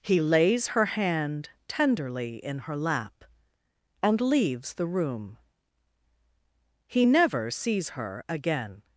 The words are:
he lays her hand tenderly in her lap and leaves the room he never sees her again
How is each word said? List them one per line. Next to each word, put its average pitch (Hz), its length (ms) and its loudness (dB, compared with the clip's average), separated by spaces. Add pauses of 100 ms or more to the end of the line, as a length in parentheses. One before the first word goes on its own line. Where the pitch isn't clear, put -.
he 185 180 2
lays 165 500 4
her 220 160 2
hand 156 640 -2 (180)
tenderly 127 720 0
in 139 220 -8
her 151 160 -6
lap 147 480 -4 (760)
and 214 180 2
leaves 226 540 0
the 175 140 -4
room 127 500 -4 (1500)
he 247 180 2
never 240 480 4
sees 196 400 -2
her 107 380 -8
again 135 540 -4 (140)